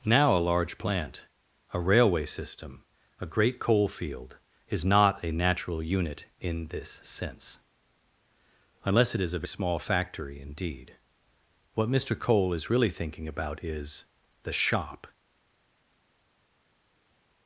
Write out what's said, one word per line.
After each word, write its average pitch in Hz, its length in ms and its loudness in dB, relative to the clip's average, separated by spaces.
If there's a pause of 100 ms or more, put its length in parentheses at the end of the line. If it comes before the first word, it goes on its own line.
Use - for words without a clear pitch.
Now 123 300 6
a 87 60 4
large 87 380 0
plant, 92 480 -4 (480)
a 90 40 0
railway 92 460 4
system, 73 600 -10 (340)
a 92 80 -8
great 110 320 2
coal 104 280 4
field, 69 500 -8 (300)
is 87 160 -2
not 101 400 6
a 85 80 -2
natural 85 520 0
unit 82 420 -2 (140)
in 82 300 -4
this 78 340 -10
sense. - 560 -8 (1200)
Unless 110 300 4
it 101 80 -2
is 87 140 -2
a 85 120 -6
small 87 360 -2
factory 80 600 -4
indeed, 71 540 -8 (800)
what 110 140 0
Mister 131 260 0
Cole 98 380 2
is 82 180 -4
really 117 200 2
thinking 80 360 -8
about 78 380 -6
is 76 400 -8 (400)
the - 80 -6
shop. - 560 -4 (2250)